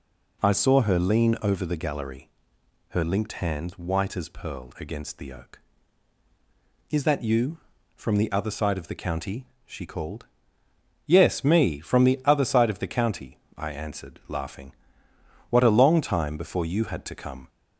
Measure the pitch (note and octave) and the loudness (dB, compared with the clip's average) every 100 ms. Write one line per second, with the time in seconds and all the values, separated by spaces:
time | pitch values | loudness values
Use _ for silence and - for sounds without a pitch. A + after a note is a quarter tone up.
0 | _ _ _ _ G#2 G2+ C3 C3+ G#2+ F2+ | _ _ _ _ 0 2 4 4 4 2
1 | F2+ A2+ A#2 A2+ G#2 F#2 F2 E2 D#2+ D2 | 2 2 2 2 0 -2 -2 -4 -4 -6
2 | C#2 C2 - _ _ _ _ _ _ - | -8 -10 -18 _ _ _ _ _ _ -2
3 | E2 G2 A2 - F2 D2+ E2+ - F2 F#2+ | 0 -2 -2 -4 -4 -2 -6 -8 -4 -2
4 | G2 F#2 D#2+ - E2+ C#2 B1+ - D2 D2 | -2 -6 -8 -8 -8 -8 -12 -14 -8 -8
5 | D2 - C#2 B1+ - - _ _ _ _ | -8 -12 -14 -14 -18 -20 _ _ _ _
6 | _ _ _ _ _ _ _ _ _ D3+ | _ _ _ _ _ _ _ _ _ -2
7 | D3 D3 A2+ A2+ B2+ E3 _ _ _ _ | 0 0 2 0 0 -6 _ _ _ _
8 | - G#2 A2+ G2+ G#2 - G#2 F#2+ E2+ - | 0 2 2 0 -2 -2 0 0 -6 -6
9 | F2+ E2 - A2 - _ _ - E2 F2+ | -4 -4 -4 -8 -12 _ _ -12 -8 -6
10 | D#2+ G#2+ - _ _ _ _ _ _ _ | -8 -10 -16 _ _ _ _ _ _ _
11 | - F3+ C#3 - C#3 E3+ G#2+ D2 - B2+ | 2 6 6 4 2 4 4 0 0 4
12 | B2+ C3 - C#3+ C3 C3 A#2 G2 - - | 4 4 2 2 4 4 2 0 -4 -2
13 | A#2 - B1+ - _ - D#2 C#2+ D2+ - | -2 -2 -12 -18 _ -10 -8 -6 -8 -10
14 | C2+ C2+ - C#2+ C2+ - C2+ _ _ _ | -14 -18 -8 -6 -6 -12 -18 _ _ _
15 | _ _ _ _ _ A#2+ B2 G#2+ C#3 E3+ | _ _ _ _ _ 4 6 6 6 4
16 | - F2+ D2+ D2+ E2+ F#2 E2 F#2+ G#2+ D2+ | 2 0 0 -4 -6 -4 -2 -2 -2 -6
17 | - - D2+ C2 C2 _ _ | -8 -12 -10 -12 -16 _ _